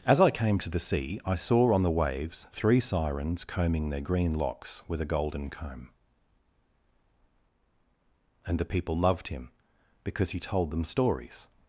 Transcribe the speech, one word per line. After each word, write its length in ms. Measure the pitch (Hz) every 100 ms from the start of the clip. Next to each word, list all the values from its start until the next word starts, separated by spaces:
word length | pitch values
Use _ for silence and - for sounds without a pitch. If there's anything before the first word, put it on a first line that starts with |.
As 160 | - 139
I 120 | 185
came 260 | - 113 98
to 120 | 85
the 100 | 85
sea 400 | - 80 69 98
I 100 | -
saw 360 | 92 - 120 123
on 120 | 98
the 80 | 90
waves 560 | 82 73 67 80 - -
three 280 | - 107 123
sirens 640 | - 90 78 71 76 87
combing 460 | - - 87 80 76
their 100 | 71
green 340 | 71 90 85
locks 480 | 78 69 - - - -
with 140 | 80
a 100 | 78
golden 380 | 78 76 73 71
comb. 400 | - 73 64 64 _ _ _ _ _ _ _ _ _ _ _ _ _ _ _ _ _ _ _ _ _ _ _ _ _ -
And 120 | 85
the 60 |
people 340 | 87 95 85 82
loved 300 | 90 90 -
him 220 | 67 62 _ _ _ _ _
because 280 | - - 95
he 100 | 90
told 300 | - 98 80
them 160 | 80 82
stories. 640 | - 127 67 58 - - _